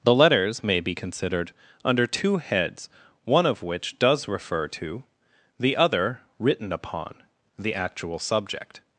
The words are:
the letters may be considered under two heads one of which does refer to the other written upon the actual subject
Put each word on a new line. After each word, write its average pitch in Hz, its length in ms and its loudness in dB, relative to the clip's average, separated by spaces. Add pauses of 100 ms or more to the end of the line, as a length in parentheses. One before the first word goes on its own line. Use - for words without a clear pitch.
the 120 120 8
letters 120 480 4
may 98 160 2
be 87 160 -4
considered 87 580 -4 (320)
under 123 220 2
two 196 320 -2
heads - 520 -4 (340)
one 160 220 4
of 123 160 0
which 87 380 -6
does 131 280 2
refer 85 400 -4
to 87 360 -10 (540)
the 131 180 0
other 113 460 2 (160)
written 110 340 -2
upon - 440 -8 (420)
the 107 160 -4
actual 90 440 -6
subject - 640 -4 (160)